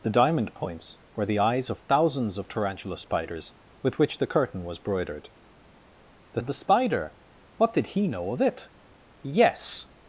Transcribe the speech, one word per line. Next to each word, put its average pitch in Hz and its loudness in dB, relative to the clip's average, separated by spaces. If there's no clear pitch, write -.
The 117 0
diamond 123 4
points - -10
were 104 0
the 104 2
eyes 120 2
of 107 -6
thousands 135 2
of 95 -8
tarantula 98 -4
spiders 82 -4
with 131 0
which 151 2
the 135 0
curtain 120 -2
was 87 -8
broidered. 87 -4
The 127 -2
of 123 -4
the 139 -4
spider! 185 0
What 226 2
did 123 0
he 202 0
know 92 -4
of 151 -2
it? - 0
Yes! - 2